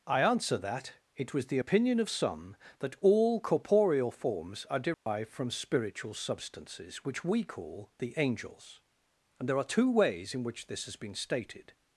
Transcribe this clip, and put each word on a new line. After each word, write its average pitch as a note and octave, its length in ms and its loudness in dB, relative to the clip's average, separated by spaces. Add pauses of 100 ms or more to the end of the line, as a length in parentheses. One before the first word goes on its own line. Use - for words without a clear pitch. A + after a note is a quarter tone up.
I C3+ 140 2
answer G3+ 360 2
that, G2+ 360 -6 (220)
It C3+ 180 -6
was C3+ 140 -2
the C3+ 120 0
opinion A3+ 420 4
of A3 120 0
some F#2 460 -4 (220)
that C3+ 240 -6
all A3 380 6
corporeal D#3 720 4
forms F#2+ 580 -4
are C#3 80 0
derived A2+ 540 -4
from B2+ 180 -4
spiritual A2 640 -2
substances, - 840 -10
which - 260 -8
we G3+ 200 0
call F2+ 540 -12
the A#2+ 200 -6
angels. - 640 -4 (580)
And B2 100 -4
there C3+ 80 2
are C3+ 60 0
two B3+ 260 4
ways C3 460 2
in B2+ 80 -4
which - 240 -8
this - 180 -8
has G#2 100 -12
been G2+ 200 -10
stated. - 580 -6 (220)